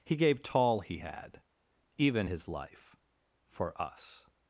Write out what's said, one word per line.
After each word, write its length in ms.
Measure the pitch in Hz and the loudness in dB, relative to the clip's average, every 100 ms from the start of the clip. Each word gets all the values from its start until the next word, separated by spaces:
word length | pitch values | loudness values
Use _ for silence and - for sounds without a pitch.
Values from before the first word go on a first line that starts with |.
He 120 | - | -2
gave 280 | 151 160 135 | 4 4 4
tall 380 | - 135 123 110 | 0 2 4 2
he 180 | 92 85 | -2 -8
had, 440 | 80 - - - _ _ _ _ _ - | -8 -10 -14 -20 _ _ _ _ _ 2
even 300 | 143 117 92 | 2 4 0
his 220 | 85 - | -4 -6
life, 480 | 76 69 - - - _ _ _ _ _ | -8 -8 -16 -20 -20 _ _ _ _ _
for 360 | - 87 - | -4 -4 -2
us. 480 | 80 - - - - _ | -8 -8 -16 -16 -20 _